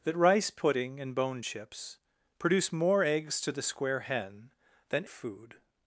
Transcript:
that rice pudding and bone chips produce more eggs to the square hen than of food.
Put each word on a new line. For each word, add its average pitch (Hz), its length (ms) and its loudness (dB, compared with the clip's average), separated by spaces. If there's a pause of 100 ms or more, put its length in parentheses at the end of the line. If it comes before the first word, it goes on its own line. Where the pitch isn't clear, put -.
that 160 120 -2
rice 180 340 6
pudding 135 500 0
and 131 140 -8
bone 131 300 -2
chips - 560 -12 (400)
produce 180 340 2
more 180 320 2
eggs 151 380 0
to 147 100 -2
the 135 100 -6
square 135 380 -2
hen 107 500 -6 (400)
than 147 140 -2
of - 60 -16
food. 110 460 -12 (320)